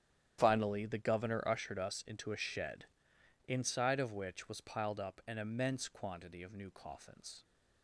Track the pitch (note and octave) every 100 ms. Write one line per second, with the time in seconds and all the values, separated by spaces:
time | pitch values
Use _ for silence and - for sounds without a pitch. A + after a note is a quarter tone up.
0 | _ _ _ - A2+ A2 G#2+ G#2 G#2+ A2+
1 | A2 A2 A2+ A2+ - A2+ - F#2+ F#2+ -
2 | - G#2 - G#2 - G#2 D#2 - - _
3 | _ _ - _ - B2+ B2 - B2 C#3
4 | B2 G2+ F#2 - - G#2+ - A2+ G#2+ G#2
5 | G2 - - A2 G#2+ A#2 C3 C3 - -
6 | G2+ F2 F2 F2 F2+ G#2 G2 - D#2+ C#2+
7 | - - - - _ _ _ _